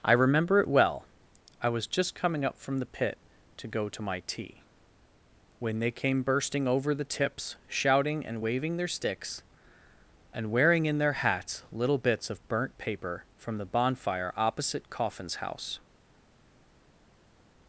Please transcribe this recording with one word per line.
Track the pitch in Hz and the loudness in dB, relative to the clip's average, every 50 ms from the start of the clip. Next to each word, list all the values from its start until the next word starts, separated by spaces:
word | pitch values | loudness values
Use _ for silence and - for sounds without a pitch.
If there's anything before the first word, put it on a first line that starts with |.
| - | 4
"I | - 120 | 4 6
remember | 120 131 131 143 156 170 175 190 202 | 6 6 6 6 4 4 4 4 4
it | - | 4
well. | - 139 135 110 87 73 - - - - - - - _ - _ - - _ | 6 6 6 6 6 2 -4 -10 -14 -20 -20 -20 -20 _ -20 _ -20 -12 _
I | - 120 | -2 -2
was | 117 117 113 | 0 -2 -4
just | - - 185 185 - - | -2 -2 -2 -2 -2 -4
coming | - - 170 165 151 139 | -2 -2 0 0 0 -2
up | 135 - - | -2 -2 -4
from | - - 135 135 | -8 -4 -4 -4
the | 127 | -4
pit | - - - 127 104 - _ - - _ - _ _ - | -6 -2 -2 -2 -2 -2 _ -16 -20 _ -20 _ _ -16
to | - - | -14 -12
go | 113 107 113 107 | -6 -4 -4 -4
to | 104 - - | -4 -6 -6
my | 107 101 92 92 - | -4 -4 -4 -4 -6
tea, | - - - 104 - - - - _ _ - - _ _ _ - _ _ _ _ _ - - _ _ _ _ | -8 -8 -8 -10 -12 -14 -20 -20 _ _ -20 -20 _ _ _ -20 _ _ _ _ _ -20 -20 _ _ _ _
when | 120 113 110 | -4 -2 0
they | 110 117 120 | 2 0 0
came | 120 - - 135 135 131 123 | 0 0 0 2 2 2 2
bursting | 135 131 139 - - - 143 139 | 2 2 2 0 0 -2 0 2
over | 127 127 135 135 147 147 | 2 2 2 2 0 -2
the | 139 147 | -2 -2
tips, | - - - 143 - - - - - - - _ | -6 0 0 0 -2 -2 -8 -12 -12 -12 -14 _
shouting | - - - - 139 135 139 139 151 151 156 - | -8 -6 0 4 6 6 6 4 2 -2 -4 -4
and | - 117 113 | -6 -6 -2
waving | 110 113 120 131 147 160 170 | -2 0 -2 -2 -2 -4 -4
their | 170 180 | -4 -4
sticks, | 170 - - - 110 95 - - - - - - - - _ - - - - - - - - - - - _ - - | -4 -6 -2 -2 -2 -2 -4 -8 -12 -12 -12 -14 -20 -20 _ -20 -20 -20 -20 -20 -20 -20 -20 -20 -20 -20 _ -20 -10
and | - 120 113 107 | -8 -6 -4 0
wearing | 110 123 143 165 170 165 156 | 2 4 6 6 4 4 2
in | 151 151 147 | 2 2 2
their | 147 147 | 2 0
hats | 135 - - 117 95 90 - - - - - - | 0 2 2 0 0 0 -4 -10 -12 -12 -12 -12
little | - 110 120 135 147 | -4 0 2 2 2
bits | 127 - 123 113 - - - | 2 4 2 2 2 -2 -8
of | 107 - - | -8 -10 -4
burnt | - 113 110 127 - - | -2 -2 -2 -2 -4 -6
paper | - - 117 107 92 - 90 87 - - _ _ | -8 -6 -6 -6 -4 -6 -6 -8 -8 -10 _ _
from | _ - 120 110 | _ -8 -6 -6
the | 104 101 | -6 -6
bonfire | 95 - 120 123 131 131 - - 104 92 92 92 90 - | -2 0 2 2 2 0 0 -2 -2 -2 -2 -4 -4 -2
opposite | 104 110 110 - - 139 - - - - | 0 0 0 0 -2 -6 -4 -6 -6 -8
Coffin's | _ - - 120 104 - - 92 87 - | _ -4 -4 -4 -4 -4 -8 -10 -8 -8
house. | - 95 92 - - - - - - _ _ _ _ _ _ _ _ _ _ _ _ _ _ _ _ - _ _ - _ _ _ _ _ - _ _ _ _ _ _ _ _ _ _ _ | -6 -6 -6 -6 -8 -10 -12 -12 -12 _ _ _ _ _ _ _ _ _ _ _ _ _ _ _ _ -20 _ _ -20 _ _ _ _ _ -20 _ _ _ _ _ _ _ _ _ _ _